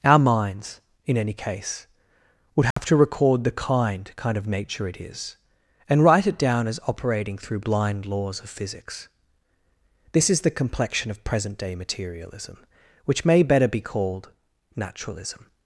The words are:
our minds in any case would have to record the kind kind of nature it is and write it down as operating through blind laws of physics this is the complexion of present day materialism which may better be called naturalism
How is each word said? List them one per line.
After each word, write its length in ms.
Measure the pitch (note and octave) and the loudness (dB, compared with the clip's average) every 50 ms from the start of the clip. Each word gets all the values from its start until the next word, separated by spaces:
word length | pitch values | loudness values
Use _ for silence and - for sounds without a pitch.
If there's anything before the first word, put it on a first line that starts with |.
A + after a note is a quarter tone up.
| - | 8
our 160 | C#3 D3 D3+ | 8 8 8
minds 640 | C#3 B2+ A#2 A2 G#2 G2+ G2 G2+ G#2 - - - _ _ _ _ _ | 8 6 4 2 0 -4 -6 -10 -14 -16 -16 -18 _ _ _ _ _
in 100 | - B2+ | -2 0
any 180 | A#2 G#2+ G#2+ G#2 | 0 0 -2 -6
case 520 | - - A2 F#2+ - - - - - - _ _ _ _ _ _ _ _ _ _ _ _ _ _ | -6 -8 -8 -8 -6 -8 -10 -12 -12 -16 _ _ _ _ _ _ _ _ _ _ _ _ _ _
would 100 | - B2+ | 2 2
have 200 | A#2+ - - - | 2 0 -4 0
to 100 | - E3 | 2 6
record 480 | D3 D3 - - - D3 C3+ C3 B2 A#2+ | 6 6 4 4 2 4 4 4 2 0
the 80 | B2 | -2
kind 600 | - - - - C3 B2+ A#2+ G#2+ G2 F#2 G2 - - | -4 -4 -2 0 0 2 2 0 -2 -6 -8 -14 -16
kind 200 | - - A#2 A2 | -6 -4 -4 -4
of 120 | G#2 G2 | -2 -4
nature 400 | A2 G2+ G2 G#2 - - - G#2 | -4 -4 -6 -6 -8 -8 -8 -8
it 120 | F#2 F2 - | -8 -8 -10
is 380 | F2 - - - - - - _ _ _ _ _ _ _ _ _ _ | -14 -14 -14 -14 -14 -14 -16 _ _ _ _ _ _ _ _ _ _
and 160 | - C#3+ D3 D#3 | 2 4 6 8
write 220 | E3+ D#3+ F#3+ G3 | 8 8 6 4
it 140 | G#3 - - | 0 0 0
down 260 | C#3+ B2+ A#2+ A#2+ A#2 | 0 0 2 0 -2
as 120 | A2 A2+ - - | -2 -6 -4 -6
operating 500 | - A2+ - - B2 A2+ G#2+ G#2 G2+ G2 | -6 -6 -4 -4 -2 -2 -2 -4 -6 -8
through 220 | F#2+ - - A2 G2+ | -10 -8 -6 -6 -6
blind 480 | - A2 G#2+ G#2 G#2 G#2 G2+ G2+ G2 | -2 0 0 0 0 0 -2 -4 -6
laws 320 | G2+ G2+ G2+ G2 G2 F#2+ - | -4 -4 -4 -4 -4 -8 -10
of 100 | - G2+ | -12 -14
physics 600 | - - G#2 F#2+ - - _ - - - - _ _ _ _ _ _ _ _ _ _ _ _ _ _ _ _ _ _ _ _ _ | -12 -10 -10 -10 -10 -14 _ -16 -16 -16 -16 _ _ _ _ _ _ _ _ _ _ _ _ _ _ _ _ _ _ _ _ _
this 180 | - E3 - - | 0 0 2 2
is 120 | F#3+ D3+ | 0 2
the 100 | - E3 | 2 -2
complexion 600 | - - C3+ A#2+ - - B2 - - - - A2 | 0 0 -4 -4 -2 -4 -4 -4 -4 -6 -6 -6
of 120 | G2+ - _ | -8 -8 _
present 360 | - A#2 G#2+ G2+ G#2 G2+ - | -4 -4 -4 -4 -6 -8 -8
day 160 | G2+ F#2+ F#2 | -8 -8 -8
materialism 840 | F2 F2+ - - - F#2+ F2+ E2+ E2+ E2+ F2+ - G2+ - - - - _ _ _ _ _ _ _ _ _ | -8 -8 -8 -8 -8 -8 -10 -10 -12 -14 -16 -14 -16 -16 -16 -16 -20 _ _ _ _ _ _ _ _ _
which 200 | - C#3 - - | -2 -2 2 4
may 180 | E3+ E3 F3 E3+ | 6 6 6 6
better 240 | C3+ C#3+ C3+ C3 | 6 6 4 4
be 140 | A#2 - A2 | 2 0 -4
called 500 | - - - A2 G2 F#2+ F#2 F#2+ - - _ _ _ _ _ _ _ _ _ | -6 -4 -4 -2 -2 -2 -4 -8 -12 -18 _ _ _ _ _ _ _ _ _
naturalism 760 | - G#2 - - - - - F2+ D#2+ - - - - - _ _ _ _ | -10 -10 -10 -10 -12 -12 -12 -12 -10 -12 -12 -14 -14 -20 _ _ _ _